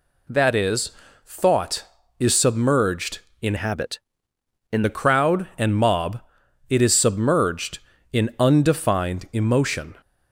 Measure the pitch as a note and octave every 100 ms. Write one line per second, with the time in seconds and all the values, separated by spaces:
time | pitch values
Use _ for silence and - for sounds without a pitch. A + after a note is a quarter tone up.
0 | _ _ - B2 C3+ A#2 F#2+ A2+ - -
1 | - _ _ - F#3 C#3+ F2 - - _
2 | _ _ A#2+ - C3 A2+ B2 C#3 G2+ F2
3 | - - _ _ A2 G2+ A2 F#2 - -
4 | _ _ _ _ _ _ _ A2 G#2+ -
5 | C#3 C3+ D3+ F#3 F#3 - A2 G#2 A2+ F2+
6 | E2+ A2+ _ _ _ _ _ B2+ A#2+ -
7 | A#2+ G2+ A#2+ E3+ F#2+ E2+ - - _ _
8 | _ A#2 A2 - B2+ D3 D3 D3+ - F#2+
9 | F2+ F#2 - A2+ A2 B2 C#3 - D#2+ -
10 | _ _ _